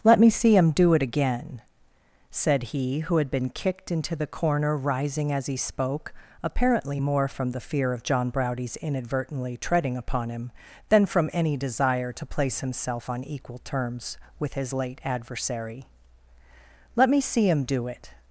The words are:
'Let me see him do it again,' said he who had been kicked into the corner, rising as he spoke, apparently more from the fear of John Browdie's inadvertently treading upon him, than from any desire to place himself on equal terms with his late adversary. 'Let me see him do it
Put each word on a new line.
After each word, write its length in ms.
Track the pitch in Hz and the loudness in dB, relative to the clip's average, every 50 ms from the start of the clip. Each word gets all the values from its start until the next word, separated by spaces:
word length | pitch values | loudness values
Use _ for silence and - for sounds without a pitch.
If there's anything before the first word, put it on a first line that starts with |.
| - | 8
'Let 160 | 214 233 202 | 8 8 10
me 100 | 226 233 | 8 6
see 260 | - - - 226 214 | 6 6 4 6 8
him 160 | 190 170 165 | 8 6 6
do 220 | 147 - 180 170 165 | 6 6 6 6 6
it 100 | 151 135 | 4 2
again,' 580 | 120 - 143 139 131 123 120 127 - 131 110 - _ _ _ _ _ _ _ _ _ _ _ _ _ | 0 0 0 2 2 0 -2 -6 -10 -12 -14 -14 _ _ _ _ _ _ _ _ _ _ _ _ _
said 320 | - - - 160 143 131 117 | -10 -2 0 2 2 2 0
he 380 | - - 139 131 127 131 151 | -4 -4 -4 -2 -2 -2 -4
who 160 | 156 156 170 | -2 0 2
had 120 | 160 147 131 | 0 2 0
been 200 | - 131 127 127 | -2 -2 -2 -4
kicked 420 | - - - 190 185 - _ - | -6 -2 -2 -2 -2 -2 _ -4
into 240 | 175 160 151 - 170 | -4 -4 -2 -4 -4
the 100 | 143 151 | -4 -4
corner, 500 | - - - - 156 147 147 151 147 151 | -6 -4 -2 0 0 2 2 0 0 -2
rising 560 | 143 131 143 131 131 143 147 139 151 147 147 | 0 -2 -2 -2 -2 -2 -4 -2 -2 -2 -2
as 140 | 143 139 131 | -2 -2 -2
he 120 | - 135 | -4 -6
spoke, 540 | 127 - - - - 135 131 139 151 - - - - - - - - | -6 -6 -8 -4 -4 -4 -4 -4 -6 -8 -12 -16 -16 -20 -20 -16 -8
apparently 600 | - 160 - - 247 254 247 220 - 139 143 143 | -8 -2 0 2 4 4 2 0 -2 -4 -4 -2
more 280 | 139 143 143 143 139 | -2 0 0 0 0
from 240 | 135 - - 131 127 | -2 -2 -4 -4 -4
the 100 | 120 127 | -4 -6
fear 320 | - - - 143 131 127 | -8 -4 -2 -2 0 0
of 120 | 123 117 - | -2 -4 -2
John 240 | - 139 127 123 123 | -2 -2 0 0 -2
Browdie's 480 | - 139 127 123 123 123 123 117 - | -2 -2 -2 -2 -2 -4 -6 -8 -8
inadvertently 800 | - - 156 143 135 123 117 135 131 127 - 156 131 127 127 123 | -8 -6 -4 -4 -4 -4 -4 -4 -4 -4 -4 -6 -6 -6 -6 -8
treading 400 | - - - 175 175 147 131 123 | -8 -2 0 0 0 0 0 -4
upon 320 | 123 - - - 123 117 117 | -4 -2 -2 -2 -2 -2 -4
him, 240 | 117 117 120 123 - - - - - - - - | -6 -6 -8 -10 -12 -16 -20 -20 -20 -20 0 4
than 160 | 214 208 202 | 4 4 4
from 240 | 185 - 180 156 160 | 4 2 0 0 2
any 240 | - 170 165 156 147 | 0 0 0 0 0
desire 560 | 127 139 131 113 - 139 131 127 127 127 123 | -2 -2 -4 0 0 2 2 2 0 -2 -6
to 120 | 120 - 147 | -6 -10 -10
place 360 | - - - 143 131 - - | -4 -2 0 0 0 -2 -4
himself 500 | - 131 127 - - 139 120 120 - - | -6 -6 -6 -6 -6 -4 -6 -6 -6 -6
on 160 | 120 120 131 | -8 -6 -6
equal 340 | - 151 135 - - 120 123 | -8 -10 -10 -10 -12 -14 -14
terms 600 | - - - 135 127 120 120 123 - - - - - - - - | -10 -4 -2 -2 -2 -2 -4 -8 -10 -12 -14 -14 -18 -20 -8 -6
with 140 | 151 139 | -6 -4
his 200 | - 139 135 123 | -4 -4 -4 -4
late 280 | 135 131 131 127 131 - | -2 -4 -4 -4 -8 -8
adversary. 840 | - 143 127 123 117 - 120 - - - 123 117 113 113 113 127 135 - - _ - - - - - _ - - - - - - - - - - - _ - | -4 -4 -4 -4 -6 -8 -10 -8 -6 -4 -4 -4 -6 -8 -10 -14 -16 -18 -20 _ -20 -20 -20 -20 -20 _ -20 -20 -20 -20 -20 -20 -20 -20 -20 -20 -20 _ 2
'Let 140 | 226 262 240 | 4 4 6
me 120 | 277 285 | 4 2
see 280 | 262 - - 240 214 190 | 0 0 0 2 4 4
him 160 | 165 147 135 | 4 2 2
do 220 | - 139 127 120 | 0 -2 -2 -2
it 260 | 123 123 - - - - - _ _ | -4 -10 -12 -16 -20 -20 -20 _ _